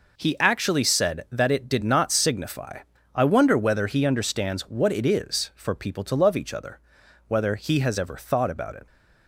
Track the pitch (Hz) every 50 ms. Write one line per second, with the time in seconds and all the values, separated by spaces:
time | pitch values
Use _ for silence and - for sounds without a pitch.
0 | _ _ _ - - 160 143 - - 190 233 - - - 175 151 120 - - -
1 | 104 87 80 80 - _ 123 120 123 127 143 131 120 123 135 117 104 110 127 151
2 | 170 - - - - 160 123 98 82 - - - - - - - - _ _ _
3 | _ _ _ 123 131 143 190 254 285 269 220 127 107 110 107 104 101 104 - 139
4 | 139 139 135 120 104 - - 117 101 95 95 92 - - 110 113 165 214 - 107
5 | 110 147 214 - - - - - - - _ - - - 95 - - 104 90 -
6 | 98 - 127 135 175 208 180 - 135 - - - - - - - _ _ _ _
7 | _ - - _ _ _ 110 110 107 104 104 104 - - 156 151 131 127 107 98
8 | 90 - - - - - 139 123 127 104 82 - 57 52 - - - _ _ _
9 | _ _ _ _ _